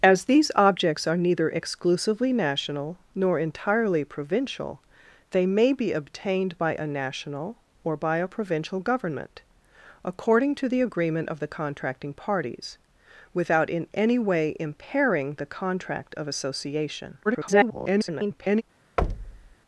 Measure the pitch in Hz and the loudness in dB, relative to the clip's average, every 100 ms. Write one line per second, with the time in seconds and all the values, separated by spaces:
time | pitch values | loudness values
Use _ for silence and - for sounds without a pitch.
0 | 190 185 - 285 302 - 196 185 175 151 | 8 6 6 6 6 6 4 4 0 0
1 | 165 175 175 175 160 165 - - 175 175 | 0 2 2 2 2 0 -8 -2 0 2
2 | - 214 254 247 151 139 - 143 147 170 | 0 0 0 2 0 -2 -4 -6 -6 -10
3 | _ 190 185 160 160 - - 220 220 165 | _ 0 2 2 0 -2 0 2 2 0
4 | 139 - 143 202 269 - 143 143 _ - | -2 -8 -2 -2 -2 -6 -10 -10 _ -20
5 | - - _ 190 185 202 247 269 220 151 | -20 -20 _ 0 2 4 4 2 0 -2
6 | 143 - 202 190 190 170 160 - 156 143 | -6 -8 -4 -2 -2 -2 -4 -2 -4 -4
7 | 131 - - 143 170 233 _ _ 165 151 | -6 -8 -10 -8 -8 -12 _ _ -6 -2
8 | 165 165 185 - 190 156 160 190 185 247 | 0 0 -2 -6 -2 -2 -2 -4 -2 -2
9 | 170 131 - - _ _ _ - - - | -2 -6 -10 -16 _ _ _ -20 -20 -10
10 | - - - 226 277 277 262 254 247 - | -10 -4 2 4 4 0 0 0 0 0
11 | 165 160 156 147 151 - 151 147 143 127 | 0 0 -4 -6 -8 -6 -6 -4 -6 -6
12 | 143 143 - 196 127 - - - _ _ | -10 -10 -2 -2 -2 -8 -14 -18 _ _
13 | _ - - 180 170 160 156 170 151 - | _ -20 -8 -4 2 4 4 -2 -4 0
14 | 220 247 202 170 156 - 160 151 - 277 | 2 2 2 2 0 -2 -6 -8 -4 0
15 | 269 170 135 147 143 - 190 185 - 147 | 2 2 -2 -6 -10 -6 -4 -4 -4 -8
16 | - - 147 139 139 131 143 147 151 - | -8 -10 -6 -6 -6 -6 -4 -4 -4 -6
17 | 131 - 214 208 - 202 240 - - 202 | -14 -4 -2 -2 4 4 4 0 0 0
18 | 214 147 208 - 190 214 - _ _ - | 0 -2 -4 -2 0 0 0 _ _ -2
19 | - - - - - _ | -2 -4 -10 -16 -20 _